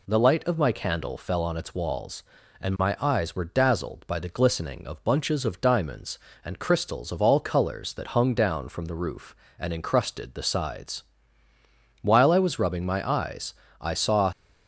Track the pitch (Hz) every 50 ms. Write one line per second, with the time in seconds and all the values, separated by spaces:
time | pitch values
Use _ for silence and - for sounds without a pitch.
0 | _ - 107 110 117 127 156 165 - - 170 160 151 127 107 - - 95 85 85
1 | - 62 65 - - - 90 85 85 85 82 82 80 - - 92 85 78 67 60
2 | 53 - - - _ _ - - _ _ _ - - 95 95 - 95 98 - -
3 | 127 143 135 101 85 82 - 92 85 85 _ 131 131 131 120 92 67 53 - -
4 | - - 87 85 82 87 _ - 127 123 - - 82 69 65 - - 65 - -
5 | _ 107 127 156 - - 151 143 127 113 90 - - 127 127 107 85 73 58 52
6 | 50 - - - - - - - _ 85 95 - - - 175 - - - - 64
7 | 62 - 87 82 104 113 135 151 - - - 143 104 76 55 53 55 - - -
8 | - - - 120 123 131 120 110 110 95 82 73 65 60 - - 82 85 82 80
9 | 87 82 - - - - - _ _ _ _ - 80 87 82 82 - - - 127
10 | - - - - - 64 - - - - - 95 80 73 58 - - - - -
11 | _ _ _ _ _ _ _ _ _ _ _ _ _ _ _ _ _ _ _ _
12 | - 101 107 120 131 151 170 190 185 180 - - 104 87 87 87 90 90 95 98
13 | - 117 143 131 85 76 - - - - - _ _ _ _ _ - 80 85 -
14 | - - 107 104 98 90 87 _ _ _ _ _ _